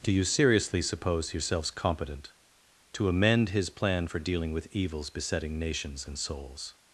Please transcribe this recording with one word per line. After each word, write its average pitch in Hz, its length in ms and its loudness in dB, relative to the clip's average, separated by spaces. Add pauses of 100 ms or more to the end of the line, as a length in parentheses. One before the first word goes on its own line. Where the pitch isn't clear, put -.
Do 107 80 2
you 95 120 6
seriously 110 580 4
suppose 82 500 -2
yourselves 82 380 -2
competent 71 640 -4 (600)
to 104 140 0
amend 104 420 4
his 95 200 0
plan 92 380 0
for 87 120 -6
dealing 82 360 -2
with 80 200 -6
evils 80 360 -4
besetting 78 500 -4
nations 78 480 -6
and 71 100 -10
souls? 69 580 -10 (180)